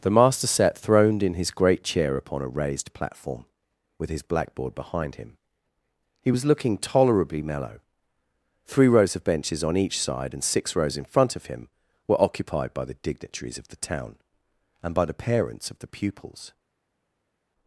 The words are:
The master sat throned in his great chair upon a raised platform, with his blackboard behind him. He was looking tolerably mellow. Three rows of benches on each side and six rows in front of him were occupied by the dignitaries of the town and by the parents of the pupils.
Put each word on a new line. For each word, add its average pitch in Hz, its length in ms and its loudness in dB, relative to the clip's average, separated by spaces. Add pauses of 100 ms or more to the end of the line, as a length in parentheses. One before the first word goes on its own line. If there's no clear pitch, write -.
The 98 100 0
master 123 360 6
sat - 280 2
throned 107 460 4
in 92 140 0
his 87 160 -4
great 92 320 2
chair 71 340 -2
upon 69 240 -6
a 67 60 -6
raised 71 460 -6
platform, - 520 -10 (540)
with 80 100 -6
his 76 140 -6
blackboard 69 500 -4
behind 71 420 -8
him. 55 220 -16 (840)
He 127 100 0
was 127 160 0
looking 135 320 2
tolerably 98 640 2
mellow. 71 380 -8 (840)
Three 135 220 4
rows 110 300 6
of - 80 -8
benches 80 360 -2
on 80 140 -2
each 95 240 0
side 65 340 -6
and 69 80 -10
six - 320 -4
rows 73 220 -2
in 71 80 -8
front 131 320 2
of - 120 -12
him 60 200 -12 (400)
were 104 140 4
occupied 76 520 -2
by 65 120 -6
the 64 80 -12
dignitaries - 640 -10
of 67 100 -18
the - 80 -20
town 64 400 -8 (680)
and 85 140 -6
by 87 80 4
the 78 100 -2
parents 101 560 -2
of - 100 -16
the - 80 -14
pupils. - 640 -10 (1120)